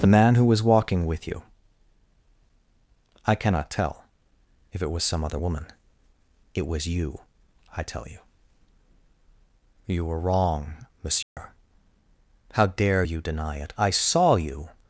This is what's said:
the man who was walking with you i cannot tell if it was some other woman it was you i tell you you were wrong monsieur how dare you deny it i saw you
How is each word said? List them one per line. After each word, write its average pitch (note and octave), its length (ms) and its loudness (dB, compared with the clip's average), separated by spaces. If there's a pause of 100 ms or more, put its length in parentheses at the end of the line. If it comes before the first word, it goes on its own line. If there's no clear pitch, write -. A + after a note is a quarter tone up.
the G2 60 4
man A2 260 8
who A#2+ 120 6
was A2 180 4
walking A2 420 2
with D#2+ 220 -4
you - 160 -10 (1800)
i A2 80 4
cannot F2+ 340 0
tell - 360 -4 (680)
if F2+ 100 -6
it D#2+ 80 -2
was E2 140 -4
some D#2+ 200 -2
other D#2 140 -6
woman D#2+ 320 -4 (880)
it E2 120 -4
was D#2 200 -4
you E2+ 380 -4 (500)
i - 80 -6
tell - 240 -12
you - 120 -20 (1700)
you E2+ 180 -2
were D#2+ 160 -4
wrong E2 680 0 (160)
monsieur - 460 -8 (1040)
how G#2+ 140 4
dare F#2+ 360 2
you E2 220 -2
deny D#2 340 -6
it D2 220 -10
i G#2 120 2
saw E3 460 2
you D2+ 320 -6 (220)